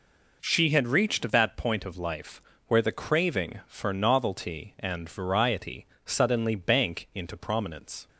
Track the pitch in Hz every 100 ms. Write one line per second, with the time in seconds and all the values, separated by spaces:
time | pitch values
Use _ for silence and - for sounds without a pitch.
0 | _ _ _ _ - - 165 147 120 151
1 | 214 - 117 117 110 - 120 110 95 87
2 | 85 78 - - _ _ _ 113 110 -
3 | - 156 180 117 80 - - - 104 95
4 | 107 131 120 92 - 80 85 - 95 85
5 | 82 - 92 98 123 98 - - - _
6 | - - 123 117 113 107 90 127 98 82
7 | - 101 87 85 - 110 98 76 - -
8 | -